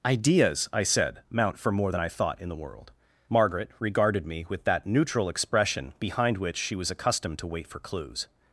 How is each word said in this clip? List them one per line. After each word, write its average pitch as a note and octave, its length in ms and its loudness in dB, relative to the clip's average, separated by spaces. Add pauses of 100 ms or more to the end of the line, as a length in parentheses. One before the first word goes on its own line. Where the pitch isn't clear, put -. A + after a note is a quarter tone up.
"Ideas," B2 680 4
I A2 100 2
said, F2 460 0
"mount A2+ 300 0
for A2+ 120 0
more G2 200 0
than F2+ 100 0
I E2+ 80 -2
thought E2+ 320 -2
in F2+ 80 -10
the E2+ 80 -6
world." - 380 -12 (360)
Margaret G#2+ 400 2 (100)
regarded G#2 460 2
me E2 220 -6
with F#2 160 -6
that F2+ 240 0
neutral A2 420 2
expression E2+ 720 0
behind A#2 380 0
which F2+ 200 -4
she - 180 -4
was F2+ 140 -4
accustomed F2+ 500 -2
to F2+ 80 -8
wait E2 200 -8
for - 120 -14
clues. - 480 -8 (260)